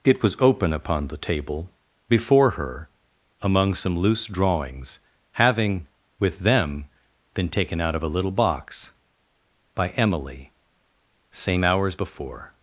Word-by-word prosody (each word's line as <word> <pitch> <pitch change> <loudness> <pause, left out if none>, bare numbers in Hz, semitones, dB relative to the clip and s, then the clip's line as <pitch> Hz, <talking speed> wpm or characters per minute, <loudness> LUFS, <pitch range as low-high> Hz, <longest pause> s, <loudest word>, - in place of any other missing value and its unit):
It 130 -3 +4
was 105 -4 +3
open 125 -11 +4
upon 75 -1 -3
the - - -10
table, 75 +4 -5 0.4
before 125 +3 +5
her, 65 -5 -8 0.5
among 95 -1 +2
some 90 -2 -1
loose 110 +5 +1
drawings, 80 - -2 0.3
having, 110 -7 +3 0.3
with - - -1
them, 75 0 +2 0.5
been 90 -2 -1
taken 85 - -2
out 80 -1 -1
of 80 - -3
a 80 - -2
little 90 +5 -2
box 95 - -2 0.8
by 90 - -1
Emily, 70 - -2 0.8
same 90 0 -1
hours 95 +1 +2
before. - - -10
90 Hz, 130 wpm, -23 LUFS, 75-105 Hz, 0.8 s, before